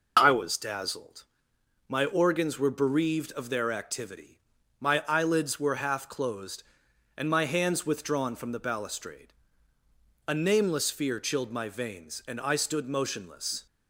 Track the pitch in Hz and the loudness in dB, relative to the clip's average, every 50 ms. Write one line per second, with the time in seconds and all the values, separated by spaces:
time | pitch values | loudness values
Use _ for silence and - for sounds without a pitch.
0 | _ _ _ - 131 143 131 113 92 85 - - - 110 104 98 95 92 - - | _ _ _ 8 8 8 6 6 2 -2 -4 -4 -4 -6 -6 -4 -4 -6 -6 -8
1 | 73 - _ - - _ _ _ _ _ _ _ _ _ _ _ _ _ 131 131 | -12 -18 _ -20 -20 _ _ _ _ _ _ _ _ _ _ _ _ _ 0 0
2 | 139 143 196 175 175 175 170 156 165 151 135 - 139 139 131 139 143 135 135 156 | 0 2 4 4 6 6 4 4 0 -2 0 2 0 0 2 2 2 4 4 2
3 | 165 160 160 160 143 - - 151 127 120 131 123 117 117 113 104 - - - - | 2 2 0 -2 -4 -4 -8 -10 -6 -4 -2 0 0 0 -2 -4 -6 -6 -8 -8
4 | 117 92 95 82 76 - - _ _ _ _ _ _ _ _ _ 139 143 143 151 | -8 -10 -12 -16 -16 -20 -20 _ _ _ _ _ _ _ _ _ 2 2 2 2
5 | - - 151 160 165 165 165 160 151 139 - - 147 143 131 123 143 139 139 135 | 2 2 2 2 4 4 4 2 2 0 -2 0 0 0 0 0 0 -2 -2 -2
6 | - - - - 139 123 107 98 98 92 - - - _ _ _ _ _ _ _ | -4 -10 -6 -4 -2 -2 -2 -6 -8 -10 -12 -12 -14 _ _ _ _ _ _ _
7 | _ _ _ - 139 156 156 160 160 127 156 175 175 180 180 - - 151 151 147 | _ _ _ -6 -2 0 2 2 0 2 0 2 2 2 0 0 0 -2 -2 -2
8 | - - 151 143 135 123 117 - 127 120 120 113 - 123 117 107 104 92 - - | -2 -2 -2 0 -2 -4 -6 -6 -8 -8 -8 -6 -4 -4 -4 -4 -6 -8 -10 -10
9 | - 90 76 67 - _ _ _ _ _ _ _ _ _ _ _ _ _ _ _ | -10 -14 -16 -16 -20 _ _ _ _ _ _ _ _ _ _ _ _ _ _ _
10 | _ _ _ _ _ - 151 151 160 185 208 214 208 190 160 143 - - - - | _ _ _ _ _ -2 -2 0 2 4 4 4 4 4 2 2 0 -2 -2 -2
11 | 151 135 120 110 - - 151 139 127 107 113 120 113 107 101 117 123 113 101 90 | -2 -2 -2 -2 -2 -2 -2 -2 -2 -2 -4 -4 -6 -4 -4 -4 -6 -6 -6 -10
12 | 80 78 - - - - 120 117 123 139 147 143 - - 156 151 139 123 139 139 | -14 -14 -14 -12 -10 -10 -8 -6 0 0 0 0 0 0 -2 -2 -2 -2 -2 -2
13 | 135 - - 113 95 85 73 67 - - - - - _ _ _ _ | 0 -2 -4 -8 -10 -14 -14 -8 -8 -6 -6 -6 -10 _ _ _ _